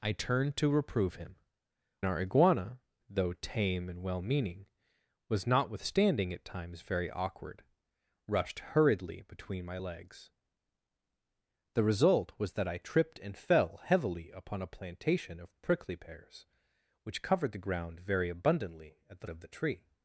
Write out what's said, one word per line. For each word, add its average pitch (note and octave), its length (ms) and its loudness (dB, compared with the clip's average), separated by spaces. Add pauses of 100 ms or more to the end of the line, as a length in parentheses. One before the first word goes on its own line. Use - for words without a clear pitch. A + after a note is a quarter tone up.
I G#2+ 100 0
turned C3 440 0
to D3 140 4
reprove B2 440 2
him, - 200 -12 (680)
our F#2 160 0
Iguana, B2 600 4 (260)
though F#2 280 0
tame F#2 540 -2
and F2+ 140 -8
well F#2 200 -2
meaning, G2+ 420 -2 (640)
was G#2 180 0
notwithstanding A#2+ 840 2
at - 120 -10
times F2 360 -8
very F2+ 300 -2
awkward, - 520 -6 (640)
rushed G2 340 0
hurriedly F#2+ 680 2
between F2+ 400 -8
my F2+ 100 -6
legs. F2+ 560 -10 (1400)
The A2+ 100 4
result A2 540 4
was G2+ 160 -4
that F#2+ 140 -2
I F2 100 -4
tripped - 420 0
and G2 180 -12
fell B2+ 460 2
heavily F#2+ 480 0
upon F#2+ 300 -8
a F2+ 60 -6
plantation F2+ 760 -6
of - 200 -20
prickly B2+ 360 -2
pears, - 480 -18 (580)
which - 180 -10
covered E3+ 300 0
the G#2 60 -12
ground F2 420 -4
very F#2 300 0
abundantly E2+ 680 -2 (100)
at G2 100 -18
the - 80 -12
of E2 140 -12
the - 60 -18
tree. - 380 -6 (180)